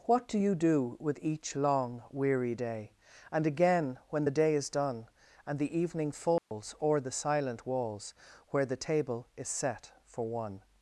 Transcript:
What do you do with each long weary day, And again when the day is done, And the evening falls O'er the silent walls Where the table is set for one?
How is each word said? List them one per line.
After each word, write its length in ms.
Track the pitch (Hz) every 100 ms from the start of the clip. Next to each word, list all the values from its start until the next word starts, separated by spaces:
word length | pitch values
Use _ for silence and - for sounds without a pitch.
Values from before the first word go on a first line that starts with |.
What 220 | - 240 247
do 120 | 214
you 180 | 202
do 420 | 175 165 151 123 -
with 180 | 156 139
each 360 | 156 156 - 139
long 480 | 143 139 123 120 110
weary 420 | 135 139 131 123
day, 380 | 117 120 110 104 _ - - -
And 120 | 160
again 540 | 156 143 175 180 143 127 _
when 160 | 151
the 60 | 143
day 240 | 139 156
is 140 | 151 131
done, 380 | 147 143 117 113 _ - - -
And 120 | 143
the 160 | 143
evening 380 | 165 170 165 151
falls 640 | - 170 170 _ 107 - -
O'er 180 | 156 151
the 120 | 131
silent 540 | - 147 147 135 113 -
walls 480 | 127 117 104 - - - - _
Where 180 | 143 127
the 100 | 131
table 520 | - 156 131 117 - -
is 100 | 127
set 440 | - 135 107 - -
for 240 | _ - 113
one? 360 | 117 110 98 _ _